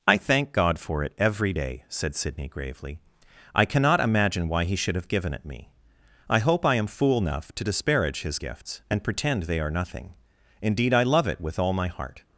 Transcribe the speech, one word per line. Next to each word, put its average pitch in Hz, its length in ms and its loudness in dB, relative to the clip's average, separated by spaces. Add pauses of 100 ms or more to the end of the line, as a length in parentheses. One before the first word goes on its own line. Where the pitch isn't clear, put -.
"I 101 100 6
thank 139 340 0
God 85 280 2
for 76 240 -2
it 67 140 -6
every 104 360 0
day," 65 380 -4
said 76 260 -4
Sidney 71 320 -6
gravely. 69 540 -10 (520)
"I 107 120 4
cannot 143 360 4
imagine 101 460 2
why 85 180 0
He 92 120 -2
should - 180 -2
have 90 140 -4
given 90 240 -2
it - 120 -12
me. 69 260 -14 (580)
I 113 100 4
hope 165 260 2
I 135 100 4
am 107 120 2
fool 135 300 2
enough 76 360 -2
to - 120 -8
disparage 101 560 0
His - 180 -6
gifts, - 540 -10
and 104 140 -2
pretend 127 400 -2
they 82 160 -2
are 76 100 -2
nothing: 87 440 -6 (460)
indeed, 113 320 2
I 123 120 4
love 139 240 2
it 73 120 -4
with 80 180 -4
all 92 140 2
my 92 140 0
heart. 67 380 -8 (140)